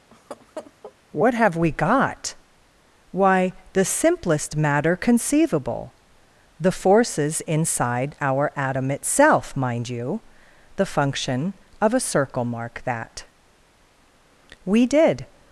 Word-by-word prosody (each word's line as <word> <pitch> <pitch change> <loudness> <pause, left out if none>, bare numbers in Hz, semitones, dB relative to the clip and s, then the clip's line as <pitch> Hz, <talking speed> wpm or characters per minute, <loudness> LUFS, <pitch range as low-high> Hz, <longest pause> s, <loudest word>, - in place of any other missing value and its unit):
"What 255 - +2
have 215 -7 +2
we 165 -2 +1
got? - - 0 0.8
Why, 185 -1 +3 0.2
the 190 0 +3
simplest 190 - 0
matter 155 +3 +1
conceivable. 240 - 0 0.6
The 185 +3 +1
forces 185 -7 +2
inside 150 -4 -1
our 140 +1 0
atom 135 -1 -3
itself, 285 - +3
mind 120 -3 -4
you, 125 - -6 0.5
the 195 - 0
function 140 +3 -2 0.3
of 215 +4 +2
a 260 - +3
circle 135 - -1
mark 120 0 -8
that" 120 -3 -7 1.4
We 225 +6 +4
did. 300 +5 +3
160 Hz, 100 wpm, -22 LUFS, 135-210 Hz, 1.4 s, We